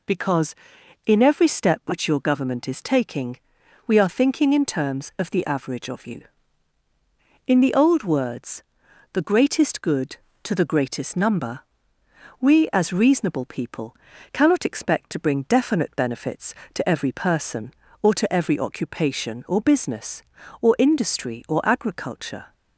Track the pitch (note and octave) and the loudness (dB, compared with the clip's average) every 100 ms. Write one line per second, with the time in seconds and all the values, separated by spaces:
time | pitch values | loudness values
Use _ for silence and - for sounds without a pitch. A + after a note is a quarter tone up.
0 | - G3 - E3+ D#3 - - - - _ | -4 -4 0 0 0 -6 -20 -20 -20 _
1 | - G#3+ C4 D4+ E4 - F#3+ - - E3+ | 2 4 4 4 0 2 0 0 -2 -6
2 | - D3 D3+ C#3 C3 A#2+ - C3 - C4 | -2 0 0 -2 -2 -6 -8 -10 0 0
3 | - D3+ B2 B2 _ _ _ _ - G#3+ | 0 -6 -6 -10 _ _ _ _ 2 4
4 | F#3+ - C4 - C#4 C#4+ C#4+ - C#3+ C3+ | 4 2 0 2 2 2 0 -2 -2 -4
5 | - - F3+ F#3 - C#3 - B2 - B2+ | -8 -8 -2 -2 -2 -6 -6 -8 -8 -10
6 | - A2+ - _ _ _ _ _ _ _ | -12 -16 -18 _ _ _ _ _ _ _
7 | _ _ _ _ - B3+ C4 C4 D#4 E4+ | _ _ _ _ 2 4 4 4 4 2
8 | F#3+ D3 B2+ A#2+ - - _ _ _ _ | 0 0 0 -6 -12 -18 _ _ _ _
9 | _ F#3 D3+ G#3 C#4 - D4+ - F#3 C#3 | _ -6 0 2 2 2 -2 -2 -2 -2
10 | C3+ - _ _ - E3+ C#3+ D#3 E3+ - | -4 -10 _ _ -6 -2 0 0 0 -6
11 | - F3+ G#3 F#3+ A#2 B2+ _ _ _ _ | -6 -2 0 0 -4 -10 _ _ _ _
12 | _ _ - _ C4 D#4 D#4 F#3+ E3+ F3+ | _ _ -20 _ 4 4 4 0 0 2
13 | A#3+ C4+ - C#3 B2+ - A#2+ - A2+ _ | 4 4 0 -4 -8 -8 -8 -8 -12 _
14 | _ - - - D4+ F4+ - - - D#3+ | _ -20 -16 0 2 2 -2 -6 -2 -2
15 | _ E3+ D#3 C#3 C#3 B3 - F#3+ C#3 - | _ -4 -2 -2 0 0 0 -2 -2 -2
16 | B2 A#2+ B2+ - - - - - - D#3+ | -2 -2 -8 -8 -16 -18 -12 -4 0 0
17 | C3+ - F#3 D#3+ - A#2+ A#2 _ _ _ | 0 -2 -2 -2 -2 -10 -10 _ _ _
18 | G#3 G#3+ - F3+ E3 D3 A#2+ - D#3 - | 2 2 0 0 0 -2 -2 -6 -10 -2
19 | D#3 - - A2+ - G3 D4 D4 - A2+ | -2 -2 -8 -10 -4 0 2 2 0 -8
20 | - - _ _ - - A#3 - C4+ D#4 | -10 -16 _ _ -20 0 2 4 4 4
21 | G3+ - B2+ A#2 - D#3 G3+ B3 A3+ - | 0 -4 -8 -10 -4 -2 0 -2 -2 -8
22 | C3 - - G#2 - _ _ | -12 -10 -12 -12 -16 _ _